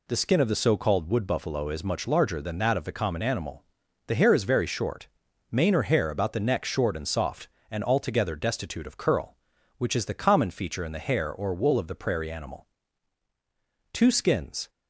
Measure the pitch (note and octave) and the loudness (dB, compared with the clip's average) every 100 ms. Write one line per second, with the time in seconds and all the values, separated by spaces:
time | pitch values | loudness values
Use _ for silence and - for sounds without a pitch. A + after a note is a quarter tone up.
0 | - A#2+ - F3+ A#2+ G#2+ A#2+ G#2 - G2 | -4 -4 2 4 4 2 2 4 4 2
1 | D#2+ A#2 F#2 D#2+ F2 D2 D2 D#2 F#2+ E2+ | 2 0 0 -2 -2 -4 -2 -4 -2 -4
2 | A2+ D#3 D3 E2 D2+ E2+ A2 G2 D#2 - | 0 2 2 -2 -4 -2 0 0 -4 -4
3 | G#2+ E2+ A2+ G#2+ D2 - _ _ _ _ | -2 -2 -2 -2 -6 -10 _ _ _ _
4 | - A2+ A3 D#3 G2 B2+ E2 - F#2+ - | -4 2 4 4 4 2 2 -2 -4 -4
5 | - _ _ _ _ A#2 F3+ F3+ G2 D3 | -18 _ _ _ _ 2 4 4 2 2
6 | D#2+ D2+ G#2+ A2 G#2+ B2+ - - A#2 D#2 | 0 -2 -2 -2 -2 -2 -2 0 0 0
7 | C#2+ A#2+ F2 - - _ _ G#2+ G#2 C3+ | -4 -2 -2 -4 -20 _ _ -6 0 0
8 | - A2+ F#2 D2+ A2+ - F2+ E2+ D2+ - | 2 0 0 -2 -4 -4 -8 -8 -10 -4
9 | - G#2+ - _ _ _ _ _ B2 B2 | 0 0 -2 _ _ _ _ _ -2 -2
10 | - - - G3 G2 - F#2 - E2 D#2+ | -2 0 4 4 4 -2 -6 -4 -6 -6
11 | - A#2+ D2+ - G2+ F2+ C3+ B2+ E2+ F#2 | -2 -2 -2 -4 -4 0 2 2 -2 -6
12 | - E2+ D#2+ D#2+ C#2+ - _ _ _ _ | -2 -2 -4 -6 -10 -14 _ _ _ _
13 | _ _ _ _ _ _ _ _ _ - | _ _ _ _ _ _ _ _ _ 2
14 | B3 - - A2 D2 - - _ | 4 4 2 0 -2 -10 -12 _